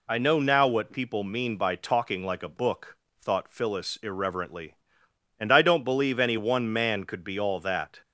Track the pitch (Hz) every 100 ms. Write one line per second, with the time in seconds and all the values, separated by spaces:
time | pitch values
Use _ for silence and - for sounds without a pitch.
0 | - 117 131 156 139 139 139 113 107 -
1 | 120 110 98 117 123 101 95 90 - 120
2 | - 95 92 92 85 - 123 - - -
3 | _ _ - 95 - - 117 98 - -
4 | 107 95 98 90 87 85 80 _ _ _
5 | _ _ _ _ 110 139 165 170 123 131
6 | 139 123 123 113 104 127 113 113 113 104
7 | 95 95 87 98 104 95 92 90 76 -
8 | _